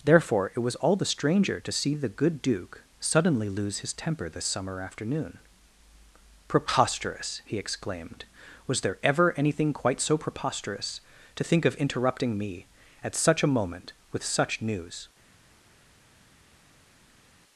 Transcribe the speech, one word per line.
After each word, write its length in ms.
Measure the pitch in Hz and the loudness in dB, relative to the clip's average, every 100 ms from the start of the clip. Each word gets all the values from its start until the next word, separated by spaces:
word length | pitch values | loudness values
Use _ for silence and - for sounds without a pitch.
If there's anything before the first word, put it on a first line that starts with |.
Therefore, 480 | - 165 - 107 98 | 8 6 8 2 2
it 40 | - | 0
was 160 | 120 | -2
all 200 | - 143 | 0 2
the 100 | 190 | 2
stranger 540 | 147 - 143 196 190 92 | 0 0 2 4 2 0
to 120 | - | -4
see 220 | - 143 | -2 -2
the 160 | 147 127 | -2 -4
good 320 | - 147 156 | 0 0 2
duke 440 | 135 98 92 - - _ | -2 -2 -4 -18 -20 _
suddenly 500 | - 156 180 127 104 | 2 2 4 2 0
lose 300 | 98 101 101 | -2 -4 -4
his 140 | - | -8
temper 360 | - - 156 82 | -6 -4 -4 -6
this 160 | 87 | -6
summer 360 | - 104 95 92 | -4 -4 -6 -6
afternoon. 580 | 92 - 110 156 107 - - _ _ _ - - - - - - - | -8 -8 -4 -2 -4 -12 -20 _ _ _ -20 -20 -20 -20 -20 -20 0
"Preposterous!" 960 | 147 - - 117 - 98 85 - - | 0 2 4 4 2 -6 -6 -10 -10
he 140 | - 107 | -6 -6
exclaimed; 680 | - - 104 90 85 - - - - - - | -6 -8 -8 -8 -12 -16 -20 -20 -20 -14 -4
"was 140 | 127 | -2
there 180 | 104 95 | -2 0
ever 340 | 139 143 175 - | 0 4 4 4
anything 360 | 147 143 151 | 0 2 -2
quite 260 | 135 123 - | 2 0 0
so 160 | - 151 | 0 0
preposterous! 840 | - - 135 - - 98 - - - - - - | -2 -6 -6 -6 -8 -8 -8 -10 -18 -20 -18 -8
To 80 | |
think 220 | - 170 147 | 2 4 4
of 100 | - | 2
interrupting 600 | 139 127 127 - 127 104 | -2 2 0 0 -2 -2
me, 300 | 104 90 - - - - | -4 -8 -16 -20 -20 -10
at 120 | 113 - | -6 2
such 280 | - 156 | 4 4
a 40 | 156 | 4
moment, 440 | 127 92 87 - - _ | 2 0 -6 -14 -20 _
with 120 | - | -6
such 380 | - - 135 - | -2 0 0 -2
news!" 480 | 113 101 87 - - _ _ - - - _ - _ _ _ _ _ - _ _ _ - _ _ _ _ _ _ _ | -2 -4 -6 -14 -18 _ _ -20 -20 -20 _ -20 _ _ _ _ _ -20 _ _ _ -20 _ _ _ _ _ _ _